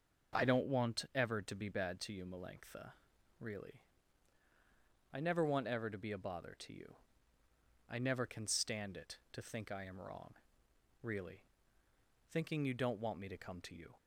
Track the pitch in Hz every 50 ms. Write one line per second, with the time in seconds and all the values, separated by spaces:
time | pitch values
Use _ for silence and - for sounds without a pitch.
0 | _ _ _ _ _ _ - - 123 127 127 127 92 117 135 127 120 117 110 -
1 | - - - 135 123 113 117 107 92 - 104 98 107 101 90 104 95 87 90 92
2 | - - 104 95 90 90 92 90 90 - 101 - - - - - - - - -
3 | _ _ _ _ - _ _ _ 127 113 101 95 - - - - - _ _ _
4 | _ _ _ _ _ _ _ _ _ _ _ _ _ _ - _ - _ _ _
5 | _ _ - 135 156 170 175 170 165 151 143 139 123 107 123 117 113 110 101 98
6 | 101 107 104 95 98 101 90 85 - - 98 _ - - - 50 50 50 - -
7 | - _ _ _ _ _ _ _ _ _ _ _ _ _ _ _ _ - - 120
8 | 123 135 131 123 120 - - 113 107 104 - - - - 113 107 104 98 90 87
9 | - - - - _ _ - - - - - 117 104 - 101 98 95 92 92 92
10 | 92 98 98 - 50 - - - _ _ _ _ _ _ _ _ _ _ _ _
11 | - 117 107 98 90 85 92 - - _ _ _ _ _ _ - _ _ _ _
12 | _ _ _ _ _ _ - 165 160 - 165 151 143 135 127 120 131 123 117 98
13 | 113 110 98 82 101 95 92 - - - 92 90 - - 90 87 78 69 - -
14 | _